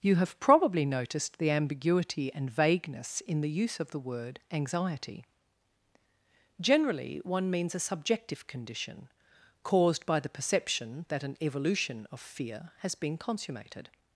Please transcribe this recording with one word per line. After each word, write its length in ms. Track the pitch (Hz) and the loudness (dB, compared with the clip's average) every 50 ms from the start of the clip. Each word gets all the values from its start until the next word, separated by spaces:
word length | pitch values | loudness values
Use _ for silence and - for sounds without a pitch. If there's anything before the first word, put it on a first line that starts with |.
| - | 6
You 120 | 202 196 | 6 6
have 240 | 170 185 - - _ | 6 4 0 -2 _
probably 440 | - - 277 320 - 247 180 165 143 | 8 8 8 10 8 4 4 2 2
noticed 540 | 139 135 127 123 - - 151 - - - | 2 2 0 -2 -2 -4 -4 -4 -4 -4
the 140 | - 165 156 | 0 2 2
ambiguity 800 | 147 151 151 139 147 135 131 170 175 180 170 - - 151 139 131 - | 4 4 2 0 -2 0 2 4 4 4 2 0 -2 -4 -4 -4 -2
and 160 | 147 135 127 | -4 -4 -2
vagueness 720 | 113 - 151 156 175 180 - 156 139 - 127 - - - | 2 4 6 6 6 4 0 -6 -10 -10 -10 -8 -10 -10
in 200 | - - 170 151 | -4 -2 0 0
the 80 | 147 151 | 0 0
use 300 | 151 180 226 233 - - | 0 0 -2 -2 -2 -6
of 120 | 160 - | -6 -6
the 80 | - 147 | -6 -8
word 400 | 127 127 123 120 117 120 131 - _ _ | -6 -6 -6 -6 -6 -8 -12 -14 _ _
"anxiety." 760 | 170 151 143 131 - 170 180 185 156 135 - - - - - _ _ _ _ _ _ _ _ _ _ _ _ _ _ _ _ _ _ _ _ _ _ _ _ _ _ - | -4 -2 -2 0 0 -2 -2 -2 -4 -6 -8 -12 -12 -14 -16 _ _ _ _ _ _ _ _ _ _ _ _ _ _ _ _ _ _ _ _ _ _ _ _ _ _ -4
Generally 640 | 175 220 277 311 311 277 180 131 127 - 143 - - | 4 4 4 6 6 2 0 -2 -4 -6 -8 -8 -4
one 280 | 185 185 185 190 185 | -2 -2 0 0 0
means 240 | 180 175 175 170 - | 0 0 0 -2 -2
a 40 | 180 | -4
subjective 680 | - - 185 160 143 - 226 214 - - - - - | -4 -4 -4 -4 0 0 0 0 0 -10 -10 -10 -10
condition, 600 | - - 127 117 107 113 - - - - - - - _ _ _ _ _ _ - _ _ _ | -12 -10 -10 -10 -10 -8 -10 -10 -10 -12 -16 -18 -20 _ _ _ _ _ _ -20 _ _ _
caused 460 | _ - 196 185 175 175 165 - - | _ 2 4 6 6 4 2 0 -2
by 120 | - 160 156 | 0 0 0
the 100 | 135 147 | 0 -4
perception 760 | - - 131 - 202 175 - - - - 120 113 120 151 170 _ | -8 -6 -2 0 0 0 0 -2 -4 -4 -6 -8 -10 -12 -8 _
that 140 | 151 139 143 | -6 -4 -4
an 140 | 139 135 _ | -6 -6 _
"evolution 680 | 160 151 127 143 139 165 202 196 - - 127 110 104 - | -4 -2 -2 0 0 0 0 0 -2 -6 -6 -10 -12 -12
of 80 | 147 123 | -14 -14
fear" 520 | - - - - 135 113 110 110 170 170 _ _ | -14 -16 -8 -8 -8 -8 -8 -10 -12 -16 _ _
has 160 | - 185 - | -6 -6 -4
been 200 | _ 165 147 160 | _ -4 -4 -4
consummated. 760 | 160 - - 226 202 - - 135 107 104 - - 95 - - _ _ _ _ _ | -4 -4 -4 -4 -4 -6 -8 -10 -10 -12 -14 -14 -16 -16 -16 _ _ _ _ _